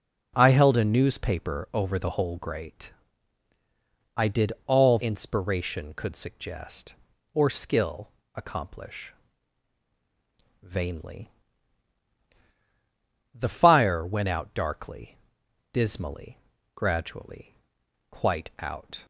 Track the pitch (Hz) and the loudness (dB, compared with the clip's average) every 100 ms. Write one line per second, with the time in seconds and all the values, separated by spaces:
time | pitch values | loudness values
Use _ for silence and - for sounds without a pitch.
0 | _ _ _ - 131 135 139 120 104 117 | _ _ _ 6 6 8 6 6 4 4
1 | 135 - - 87 - 73 - 110 95 95 | 2 0 -2 -2 -4 -6 -4 -4 -2 -2
2 | 95 - 87 87 85 78 80 _ - _ | -2 -2 -4 -4 -8 -10 -12 _ -20 _
3 | _ _ _ _ _ _ _ _ _ _ | _ _ _ _ _ _ _ _ _ _
4 | _ - 110 113 107 - - 135 131 117 | _ -2 0 2 0 -2 0 4 6 4
5 | 117 104 - 107 92 92 - - 73 76 | 0 -4 -2 -2 -2 -4 -4 -8 -10 -8
6 | 104 82 - _ - 80 - - - _ | -8 -6 -10 _ -12 -12 -10 -12 -14 _
7 | _ _ _ 151 143 - - 123 87 76 | _ _ _ 0 0 0 0 0 0 -4
8 | 107 _ _ - - - 71 - - - | -16 _ _ -14 -8 -8 -8 -14 -14 -16
9 | - _ _ _ _ _ _ _ _ _ | -18 _ _ _ _ _ _ _ _ _
10 | _ _ _ _ _ _ 90 90 87 85 | _ _ _ _ _ _ -8 -4 -4 -6
11 | - 92 - _ _ _ _ _ _ _ | -12 -14 -18 _ _ _ _ _ _ _
12 | _ _ _ _ _ _ _ _ _ _ | _ _ _ _ _ _ _ _ _ _
13 | _ _ _ 117 113 - 170 151 107 85 | _ _ _ -6 -6 6 8 8 6 0
14 | 85 104 98 85 73 - 80 76 - - | -2 -2 0 -2 -4 -4 -4 -4 -12 -14
15 | - _ _ _ _ _ _ 127 110 - | -16 _ _ _ _ _ _ -2 0 0
16 | 80 - - - _ _ _ - 101 85 | -4 -10 -16 -20 _ _ _ -4 -2 -2
17 | - - - - - _ _ _ _ _ | -4 -14 -16 -18 -20 _ _ _ _ _
18 | _ - 104 82 - - 76 76 - - | _ -2 -2 -2 -6 -12 -10 -10 -14 -20